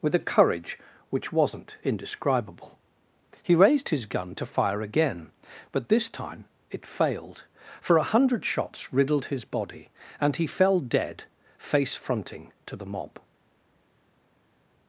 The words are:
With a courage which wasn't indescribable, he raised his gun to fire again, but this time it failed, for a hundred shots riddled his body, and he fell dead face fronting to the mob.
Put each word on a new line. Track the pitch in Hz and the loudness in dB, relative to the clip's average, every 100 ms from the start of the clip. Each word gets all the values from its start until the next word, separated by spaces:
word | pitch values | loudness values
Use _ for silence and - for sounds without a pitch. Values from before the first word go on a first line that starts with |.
With | 151 | 0
a | 139 | 0
courage | - - 147 87 82 - - - _ | 2 4 4 2 -6 -16 -18 -20 _
which | 135 - | -6 -2
wasn't | 160 143 98 - - | 0 0 -2 -16 -6
indescribable, | 143 107 - - 143 127 101 90 - _ _ _ _ _ _ - | -4 -4 -6 -4 0 0 -2 -16 -20 _ _ _ _ _ _ -12
he | - | 2
raised | 165 208 294 - | 6 8 6 0
his | 139 | -4
gun | 107 113 90 - | -2 -6 -6 -8
to | |
fire | 117 - 104 104 | -4 0 0 0
again, | 107 143 156 87 - _ - - - | -2 0 0 -2 -12 _ -20 -20 -6
but | 143 123 | -6 2
this | 226 - | 2 2
time | - - - - _ _ | -8 -10 -12 -18 _ _
it | - | -14
failed, | - - 156 98 82 92 - _ - - | -14 -2 -2 -2 -8 -18 -20 _ -20 -16
for | - 165 | 4 4
a | |
hundred | 143 233 269 226 | 6 4 4 2
shots | - - - - - | -2 -4 -4 -8 -2
riddled | 131 135 147 - | 2 2 2 0
his | 135 | -8
body, | - 123 101 80 - _ - - | -4 -4 -4 -10 -20 _ -20 -2
and | 151 139 | -2 0
he | 165 | -4
fell | - 190 190 | 2 2 4
dead | 127 127 82 - - _ _ _ | 2 0 -2 -8 -18 _ _ _
face | - 143 135 | 0 0 0
fronting | - - 117 - 90 80 _ - | -6 -2 -2 -2 -12 -14 _ -14
to | 107 | -10
the | 98 | -8
mob. | 101 76 - _ _ _ _ _ _ _ _ _ _ _ _ _ _ _ _ | -8 -8 -14 _ _ _ _ _ _ _ _ _ _ _ _ _ _ _ _